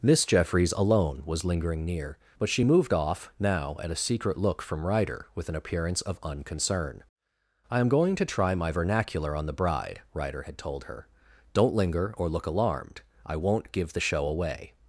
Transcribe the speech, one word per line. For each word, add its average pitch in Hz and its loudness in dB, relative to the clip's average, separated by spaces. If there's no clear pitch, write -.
Miss 143 6
Jeffries 87 4
alone 98 2
was 82 -2
lingering 82 0
near, 82 -6
but 107 0
she - 2
moved 151 4
off 80 -2
now 87 0
at 82 -4
a 80 -2
secret 110 -2
look 92 0
from 78 -4
Ryder 101 0
with 85 -6
an 80 -4
appearance 85 -2
of 92 -6
unconcern. 76 -4
"I 120 0
am 123 2
going 170 4
to 180 -2
try 95 2
my 82 0
vernacular 85 0
on 76 -4
the 76 -4
bride," 73 -2
Ryder 69 -6
had 73 -12
told 73 -8
her. - -14
"Don't 110 4
linger 92 2
or 87 0
look 80 -4
alarmed. 85 -2
I 80 -6
won't 98 0
give 87 -2
the 87 -4
show 73 0
away." 80 -4